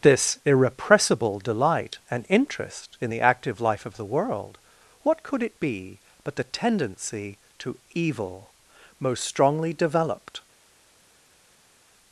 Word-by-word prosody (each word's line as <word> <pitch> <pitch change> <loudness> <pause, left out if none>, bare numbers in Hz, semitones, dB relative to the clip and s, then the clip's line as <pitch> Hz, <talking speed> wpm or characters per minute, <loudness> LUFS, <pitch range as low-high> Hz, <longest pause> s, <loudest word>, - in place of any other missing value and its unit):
This 140 -4 +6
irrepressible 130 - +5
delight 115 +5 0
and 120 -1 -4
interest 275 - 0
in 125 -3 -3
the 115 0 -4
active 125 0 +3
life 110 -3 0
of - - -12
the - - -8
world, - - -3 0.5
what 315 +2 +1
could 275 -3 -3
it 225 -2 -5
be 100 - -5 0.2
but - - -8
the - - -1
tendency 105 - -3 0.2
to - - -9 0.2
evil, 140 - -4 0.4
most 125 -3 -2
strongly 155 +4 +2
developed? 165 0 -1
135 Hz, 120 wpm, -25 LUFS, 115-170 Hz, 0.5 s, This